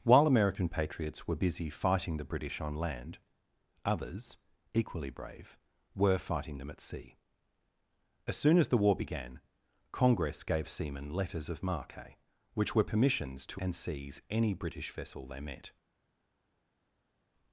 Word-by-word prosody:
While 130 +5 +10
American 100 - +4
patriots 80 -1 -4
were - - 0
busy 85 -3 0
fighting 90 0 +1
the 75 - -6
British - - -4
on 75 -1 -4
land, 75 -6 -5 0.7
others, - - -2 0.4
equally 85 -11 -1
brave, - - -13 0.3
were 95 -1 +4
fighting 75 -5 -4
them 70 +2 -9
at - - -12
sea. - - -5 1.1
As - - 0
soon 155 +4 +7
as 170 - +5
the 120 - +5
war 100 -1 +6
began, 65 -9 -6 0.5
Congress 125 -8 +3
gave 80 -1 -1
seamen 70 -1 -2
letters 85 -3 -3
of 80 -3 -5
marque, 90 -8 -5 0.4
which - - +1
were - - +6
permissions 105 - +2
to 95 - -8
and 95 -2 -2
seize 70 -4 -3
any 110 -1 +2
British - - -6
vessel 65 - -7
they 65 +1 -9
met. 70 -2 -9
85 Hz, 140 wpm, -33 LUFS, 75-100 Hz, 1.1 s, While